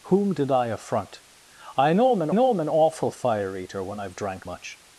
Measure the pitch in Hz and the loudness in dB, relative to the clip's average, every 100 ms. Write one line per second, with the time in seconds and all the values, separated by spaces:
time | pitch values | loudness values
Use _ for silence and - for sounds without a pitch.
0 | - 190 202 151 135 131 120 104 - 117 | 2 2 2 -2 0 0 0 -6 -4 -4
1 | 98 - - - - - - - 143 180 | -4 -18 -20 -20 -20 -20 -8 0 4 4
2 | 262 220 151 202 262 202 151 156 156 - | 4 2 2 2 4 2 0 4 4 2
3 | 123 - 123 107 95 95 92 98 92 101 | -4 0 -2 0 -2 -6 -8 -8 -8 -8
4 | 98 90 101 92 95 - - - - | -10 -6 -8 -6 -10 -12 -14 -18 -20